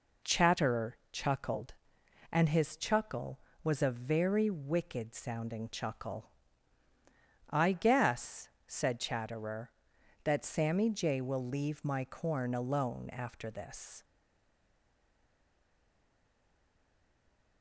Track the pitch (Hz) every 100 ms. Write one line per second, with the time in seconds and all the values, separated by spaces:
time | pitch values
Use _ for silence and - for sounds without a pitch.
0 | _ _ - - 170 180 139 117 113 -
1 | _ - 147 135 - 107 123 - _ _
2 | _ - - 165 160 165 151 - - 214
3 | 214 123 135 135 - _ 160 147 139 120
4 | 123 156 180 208 214 170 139 170 - 123
5 | 113 - - 117 117 113 113 - 113 -
6 | 110 104 - _ _ _ _ _ _ _
7 | _ _ _ _ - 151 175 180 220 269
8 | 165 120 - - - _ _ - 139 120
9 | - 117 110 113 107 110 120 _ _ _
10 | - _ - 147 - - 156 175 226 202
11 | 165 135 127 135 123 139 147 151 147 135
12 | 131 - 165 143 123 123 123 143 127 127
13 | 127 - 120 - 113 107 - - - -
14 | _ _ _ _ _ _ _ _ _ _
15 | _ _ _ _ _ _ _ _ _ _
16 | _ _ _ _ _ _ _ _ _ _
17 | _ _ _ _ _ _